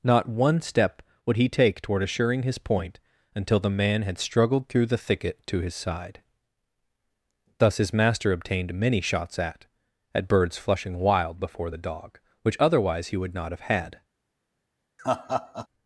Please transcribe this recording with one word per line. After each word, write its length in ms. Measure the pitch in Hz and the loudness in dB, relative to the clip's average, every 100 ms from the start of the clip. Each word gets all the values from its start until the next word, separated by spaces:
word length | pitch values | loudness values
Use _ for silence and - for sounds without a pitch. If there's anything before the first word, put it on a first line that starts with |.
Not 240 | 123 120 120 | 4 2 2
one 340 | 110 139 165 | 2 2 2
step 420 | - - 98 - - _ | 0 2 2 0 -20 _
would 120 | - 113 | -2 2
he 100 | 123 | 2
take 340 | - 120 - | 4 2 2
toward 200 | - 98 | -4 -2
assuring 420 | 98 - 120 127 | -2 0 0 0
his 140 | 127 127 | -2 -6
point 420 | - 107 85 - _ _ _ | -2 -2 -2 -12 _ _ _
until 240 | 107 95 104 | -8 0 2
the 100 | 101 | 2
man 320 | 98 101 107 | 0 0 0
had 160 | 101 87 | -2 -6
struggled 500 | - 117 117 135 127 | -2 2 2 0 0
through 200 | 123 117 | 0 2
the 100 | 123 | -2
thicket 480 | - 101 87 - - | -2 -2 -2 -8 -4
to 120 | 95 | -4
his 160 | 87 | -4
side. 460 | - - 85 90 - _ _ _ _ _ _ _ _ _ _ _ _ _ _ | -6 -6 -6 -10 -18 _ _ _ _ _ _ _ _ _ _ _ _ _ _
Thus 180 | 113 - | 2 2
his 160 | 101 | 0
master 380 | 107 113 113 104 | 2 2 2 0
obtained 420 | 87 - 92 90 | -2 -2 -4 -4
many 280 | 90 120 113 | -2 0 0
shots 360 | - 90 85 - | 0 -4 -4 -6
at 300 | 82 - _ _ _ _ _ | -6 -8 _ _ _ _ _
at 140 | - 92 | -4 2
birds 300 | 101 87 - | 4 4 -2
flushing 420 | - 95 98 87 | -2 -2 -2 0
wild 400 | 95 98 82 85 | 2 2 0 -6
before 320 | 90 - 85 | -10 -6 -8
the 80 | 82 | -8
dog 420 | 85 78 - _ _ _ | -10 -10 -14 _ _ _
which 160 | 113 - | -2 2
otherwise 500 | 156 156 95 85 85 | 4 4 2 -2 -4
he 80 | 98 | -4
would 160 | 92 | -4
not 180 | 90 82 | -6 -8
have 80 | 85 | -10
had. 400 | - 104 - - _ _ _ _ _ _ _ _ _ _ 135 123 - 127 - - - _ | -2 -2 -2 -16 _ _ _ _ _ _ _ _ _ _ -4 -4 -2 -6 -6 -16 -16 _